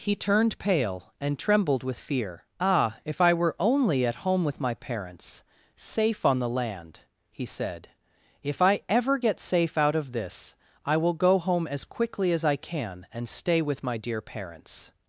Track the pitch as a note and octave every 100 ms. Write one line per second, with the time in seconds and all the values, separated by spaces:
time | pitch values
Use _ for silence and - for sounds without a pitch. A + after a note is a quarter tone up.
0 | - G3+ - G#3 A3+ - G#3 E3+ G#2+ F#2
1 | - _ C#3+ C#3+ - G#3 E3 C3 B2+ B2+
2 | - C3+ G2+ F2 _ _ F#3+ F3 A#2 -
3 | - D3 F3 E3+ E3+ - G3 C#4 A#3 C3+
4 | B2 - F#3 F#3 D#3+ - B2+ A#2+ - A2+
5 | F2+ F2 - - _ _ _ _ - -
6 | A3 G#3+ D3+ B2+ A#2+ B2 A#2+ F#2+ E2 -
7 | _ _ _ - B2 - G#2+ F2 - _
8 | _ _ _ _ C#3 C#3 F#3 G3+ - A3
9 | A#3+ C4+ A#3+ G3 - F3+ E3 - D3+ D#3
10 | C#3 A#2+ F#2 - - _ _ _ - D#3+
11 | E3+ E3 F3+ F#3+ E3+ F3 E3 C#3 - -
12 | A#3 - F#3 E3+ D3+ C#3+ - E3+ G#2+ F2+
13 | F#2 A#2 A#2 - - E3 D3 C#3 C3 A#2
14 | A#2+ A2 - A#2 F2+ E2 - - - _